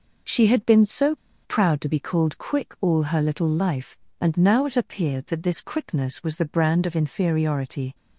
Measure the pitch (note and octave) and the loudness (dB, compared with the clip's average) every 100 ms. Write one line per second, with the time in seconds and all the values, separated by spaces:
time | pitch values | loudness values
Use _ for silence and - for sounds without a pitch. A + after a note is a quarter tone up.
0 | _ _ - - G#3+ A#3 - A3 G#3+ - | _ _ -6 2 4 4 4 4 4 2
1 | C#4+ D#4 _ _ _ - F3+ D3+ C#3+ D3 | 0 -2 _ _ _ 0 2 0 -2 -4
2 | - E3+ D#3+ - - C#4+ - - F#3 D#3+ | -2 0 0 -2 -6 -6 -6 -4 0 0
3 | D3+ D#3+ D3+ D3+ D#3+ D#3 F#3+ C3+ - - | 0 0 -2 0 -2 0 0 -2 -8 -20
4 | - _ E3+ D#3+ F#3 A#3 C#4+ B3 - - | -20 _ -2 2 4 4 0 -2 -4 -4
5 | D#3+ C3+ - D#3+ F3+ E3+ - D#4 - C#3+ | -2 -2 -4 -4 -2 -4 -4 -8 -4 -4
6 | C3 - D#3+ D#3 D3 E3 D#3+ E3+ E3+ E3 | -2 -4 -6 -4 -2 0 2 2 0 -2
7 | D3+ - F3+ D#3+ D#3 D3 C3+ - C3 - | -4 -2 0 0 0 -2 -4 -6 -8 -10
8 | _ | _